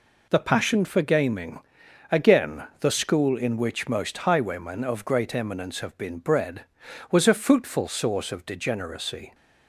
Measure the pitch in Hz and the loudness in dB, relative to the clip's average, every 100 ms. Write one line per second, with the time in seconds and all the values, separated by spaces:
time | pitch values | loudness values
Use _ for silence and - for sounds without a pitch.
0 | _ _ _ 156 - 226 - 214 185 190 | _ _ _ 0 4 2 2 0 2 0
1 | 147 156 135 101 82 80 _ _ - - | 2 2 2 -2 -8 -14 _ _ -20 -20
2 | - 160 220 170 78 76 - _ 147 - | -2 4 8 6 4 -8 -14 _ -2 0
3 | - 156 139 123 120 113 117 - - 110 | 0 2 2 2 0 0 -2 -2 -4 -2
4 | 90 - - 170 104 87 85 95 127 113 | -4 -4 2 2 0 -6 -8 -6 -6 -6
5 | - 127 113 127 107 92 92 - 92 - | -2 -2 0 -4 -4 -6 -8 -8 -10 -8
6 | 92 85 - 151 87 87 - _ - - | -10 -6 0 0 0 -10 -20 _ -20 -18
7 | - 175 196 208 - 269 - - 90 - | 0 4 6 4 4 4 4 -6 -4 -4
8 | 120 98 - 92 - 92 - 107 85 82 | -2 -2 -6 -10 -8 -6 -4 -4 -8 -8
9 | - 85 - _ _ _ | -10 -10 -14 _ _ _